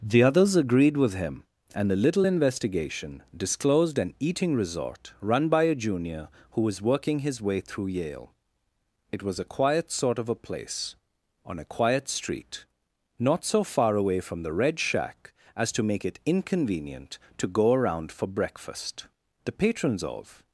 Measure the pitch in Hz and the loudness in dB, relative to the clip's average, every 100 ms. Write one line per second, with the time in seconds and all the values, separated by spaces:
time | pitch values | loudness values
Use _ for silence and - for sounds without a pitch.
0 | 110 117 127 151 202 185 131 123 147 143 | 6 6 8 6 6 4 4 6 6 4
1 | 127 95 82 65 - _ _ - 101 95 | 0 0 -4 -6 -16 _ _ -2 0 4
2 | 131 190 190 180 139 - 113 90 76 - | 4 4 2 4 2 0 -2 -2 -4 -8
3 | 76 71 _ 85 95 - 143 147 170 135 | -10 -14 _ -8 -6 0 2 4 2 0
4 | 90 - 151 180 180 131 90 82 64 - | -4 -2 -4 0 0 0 0 -4 -8 -10
5 | - - 101 123 160 160 165 147 110 90 | -20 -8 0 0 2 2 2 0 -2 -2
6 | 85 78 76 - - - 110 95 107 139 | -4 -8 -12 -20 -6 -2 0 0 0 0
7 | - 151 143 120 101 98 - - 98 90 | 0 -2 -2 -4 -2 -2 -4 -6 -4 -4
8 | 80 65 58 _ _ _ _ _ _ _ | -6 -10 -16 _ _ _ _ _ _ _
9 | _ 98 98 90 90 - 135 156 - - | _ -6 -4 -4 -6 0 2 2 -2 -2
10 | 127 117 113 110 - 78 55 - - - | 0 0 -2 -6 -6 -10 -8 -10 -10 -12
11 | _ _ _ _ - 87 76 - 117 135 | _ _ _ _ -12 -12 -10 0 2 2
12 | - - - - - - - _ _ _ | -2 -8 -6 -8 -8 -18 -18 _ _ _
13 | _ _ 120 170 - 214 196 - 113 104 | _ _ 0 0 0 0 0 2 4 4
14 | 98 92 - 87 80 85 139 160 - 101 | 2 0 -2 -8 -4 0 0 0 -2 -2
15 | 62 - - _ _ - 113 - 110 101 | -4 -10 -20 _ _ -4 -4 0 0 0
16 | 92 - - 185 - 185 127 85 71 65 | -4 -4 0 0 0 -2 0 -2 -6 -12
17 | 65 - - - 104 92 110 131 113 82 | -16 -20 -20 -6 -2 2 4 4 2 -2
18 | 80 - 98 98 90 - - - - - | -6 -6 -6 -2 -4 -6 -14 -12 -12 -12
19 | - _ _ _ - - 214 226 156 98 | -20 _ _ _ -10 -2 -2 0 -2 -2
20 | 78 55 52 - _ | -4 -10 -14 -20 _